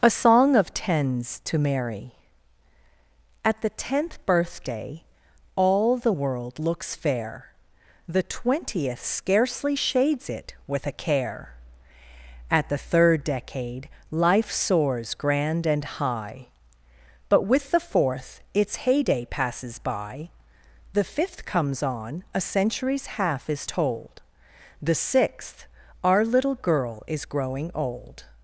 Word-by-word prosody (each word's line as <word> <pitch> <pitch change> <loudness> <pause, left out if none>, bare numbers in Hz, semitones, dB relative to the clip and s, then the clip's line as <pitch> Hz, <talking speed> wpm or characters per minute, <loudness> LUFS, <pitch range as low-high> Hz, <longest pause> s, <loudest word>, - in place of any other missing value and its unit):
A 235 - +10
SONG 240 +5 +7
OF 200 -7 +4
TENS 135 - -1
TO 160 - 0
MARY 125 -5 -2 1.3
At 220 0 +2
the 220 - +1
tenth 290 +9 -3
birthday 165 - -1 0.5
all 195 +6 +4
the 240 -2 +1
world 130 - -3
looks 165 +2 -3
fair; 120 -8 -3 0.6
The 185 +3 +2
twentieth 180 - -2
scarcely 245 +8 +1
shades 280 0 +1
it - - -8
with 140 -1 -3
a 145 - -2
care; 135 - -3 1.0
At 150 - +3
the 145 - 0
third 170 -1 +4
decade 130 -2 -5 0.2
life 175 +7 +3
soars 135 - +1
grand 150 +3 0
and 150 -2 +1
high; 125 -3 -5 0.8
But - - +5
with 275 +4 +2
the 340 - +4
fourth 130 - -1
its 205 +4 0
heyday 255 - +2
passes 125 -2 -4
by. 115 +11 -6 0.6
The 205 -1 +2
fifth 350 - -4
comes 140 -7 0
on, 125 +7 -4
a - - +1
century's 240 +9 -1
half 165 -9 -1
is 150 -2 -3
told; 135 -10 -3 0.6
The 165 +2 +2
sixth, 260 - 0 0.4
our 190 +4 +5
little 260 +3 +2
girl 130 - -1
is 150 -2 -4
growing 140 +3 -4
old. 125 -1 -6
160 Hz, 120 wpm, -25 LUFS, 130-220 Hz, 1.3 s, A